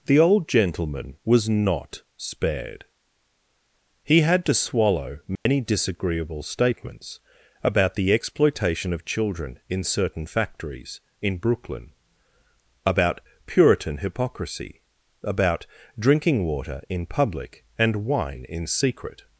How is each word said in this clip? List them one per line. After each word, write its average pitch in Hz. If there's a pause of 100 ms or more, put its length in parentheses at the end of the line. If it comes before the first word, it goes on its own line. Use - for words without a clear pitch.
The 139
old 175
gentleman 76
was 110
not 104 (140)
spared. 62 (1200)
He 160
had 175
to 143
swallow 80
many 131
disagreeable 82
statements - (460)
about 101
the 95
exploitation 107
of 82
children 85 (100)
in 92
certain 85
factories 78 (220)
in 95
Brooklyn, 85 (920)
about 90 (240)
Puritan 82
hypocrisy, - (400)
about 95 (320)
drinking 131
water 71
in 87
public 82 (140)
and 110
wine 117
in 85
secret. - (160)